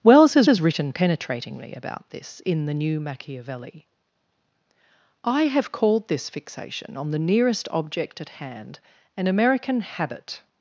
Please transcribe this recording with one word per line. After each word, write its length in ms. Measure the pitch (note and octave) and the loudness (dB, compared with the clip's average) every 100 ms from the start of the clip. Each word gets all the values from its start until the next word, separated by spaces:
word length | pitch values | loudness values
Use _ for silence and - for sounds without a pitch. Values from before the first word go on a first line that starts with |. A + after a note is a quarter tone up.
Wells 300 | A3 C#4 D#4 | 10 10 8
has 160 | D4+ | 8
has 160 | B3 G#3 | 6 6
written 320 | D#3+ D#3 D3 | 2 0 -4
penetratingly 800 | - F3+ D#3+ - B2 - C3 B2+ | 0 0 0 -4 -8 -8 -12 -14
about 360 | - - - _ | -12 -10 -12 _
this 320 | - - - | -16 -16 -8
in 220 | - D#3+ D3 | -4 -2 -2
"The 80 | |
New 260 | D3 D#3 D#3 | -2 -2 -4
Machiavelli." 840 | D3+ C3 - C3 B2 B2+ A#2+ - _ _ _ _ _ _ _ _ _ _ _ _ _ _ | -6 -12 -12 -14 -12 -12 -12 -18 _ _ _ _ _ _ _ _ _ _ _ _ _ _
I 200 | A#3 C4+ | -4 0
have 280 | D#4 C4+ - | 2 0 -2
called 360 | - G#3+ A3 G#3 | 0 2 2 0
this 200 | D3 - | -4 -4
fixation 720 | D3+ - - - - - C3+ | -12 -12 -14 -12 -12 -12 -10
on 140 | D3 | -6
the 60 | D3+ | -2
nearest 480 | D#3+ G#3+ B3 A3 - | 2 2 2 0 -4
object 480 | E3 D#3 E3+ D3+ - | -6 -4 -6 -8 -10
at 80 | - | -16
hand 520 | - C#3 A2+ B2 C#3 _ _ _ - | -14 -14 -14 -16 -20 _ _ _ -4
an 100 | F#3 | 0
American 540 | F#3+ A#3+ C4 - B3+ | 2 2 2 -2 -4
habit. 600 | G3 - D3 A#2+ - - _ _ | -4 -6 -6 -6 -14 -18 _ _